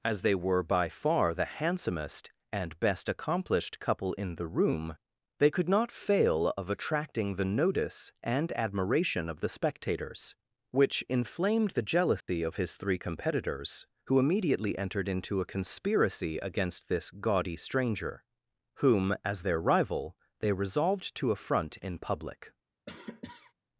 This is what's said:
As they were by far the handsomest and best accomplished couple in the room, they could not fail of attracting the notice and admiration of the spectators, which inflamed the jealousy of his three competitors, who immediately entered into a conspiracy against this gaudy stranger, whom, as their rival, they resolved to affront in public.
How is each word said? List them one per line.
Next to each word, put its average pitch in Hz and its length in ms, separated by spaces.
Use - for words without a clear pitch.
As 107 200
they 104 120
were 92 280
by 87 260
far 120 460
the 85 240
handsomest 104 720
and 87 280
best 101 280
accomplished 113 720
couple 95 340
in 92 220
the 85 120
room, 82 480
they 147 140
could 165 180
not 214 220
fail 90 640
of 90 160
attracting 110 640
the 95 100
notice 101 680
and 143 300
admiration 98 760
of 80 120
the 104 80
spectators, - 840
which 135 380
inflamed 196 600
the 110 200
jealousy 113 540
of 80 140
his 90 220
three 95 220
competitors, 85 880
who 131 120
immediately 143 580
entered 98 320
into 92 320
a 90 60
conspiracy 98 920
against 92 500
this 87 240
gaudy 92 440
stranger, 113 680
whom, 101 400
as 98 180
their 85 180
rival, 95 560
they 104 120
resolved 147 640
to 123 160
affront 95 460
in 90 220
public. - 560